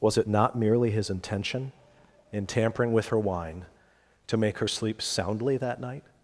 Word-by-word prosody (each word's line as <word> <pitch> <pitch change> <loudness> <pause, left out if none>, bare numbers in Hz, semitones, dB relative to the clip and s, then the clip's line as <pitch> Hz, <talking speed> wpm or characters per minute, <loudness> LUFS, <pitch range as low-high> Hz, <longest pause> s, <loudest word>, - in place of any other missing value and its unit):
Was 110 0 +4
it 115 - +4
not 105 +3 +3
merely 115 +1 +4
his 105 -1 -1
intention, 105 +7 -4 0.6
in 105 -2 -4
tampering 115 +3 +1
with 110 -2 +2
her 110 - +2
wine, 90 -3 -3 0.6
to 115 - 0
make 105 -3 +1
her 110 - 0
sleep 110 +1 -2
soundly 110 +9 0
that 125 -1 -4
night? 125 +3 -9
110 Hz, 175 wpm, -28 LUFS, 105-120 Hz, 0.6 s, Was